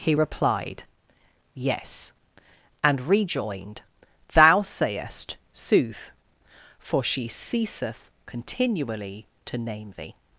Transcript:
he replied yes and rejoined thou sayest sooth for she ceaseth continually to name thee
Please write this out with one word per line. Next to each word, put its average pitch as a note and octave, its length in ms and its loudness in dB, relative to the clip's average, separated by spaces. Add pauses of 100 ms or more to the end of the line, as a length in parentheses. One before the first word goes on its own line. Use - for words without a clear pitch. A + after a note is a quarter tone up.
he D#3 120 2
replied A#2+ 680 -2 (680)
yes - 600 -4 (680)
and C#3 200 2
rejoined G#2+ 800 -2 (500)
thou E3 300 8
sayest - 760 -2 (160)
sooth - 600 0 (680)
for - 260 -2
she A#2 240 -2
ceaseth - 800 2 (160)
continually A2+ 1040 -4 (160)
to - 140 -6
name G#2+ 400 -8
thee D#2+ 180 -12 (220)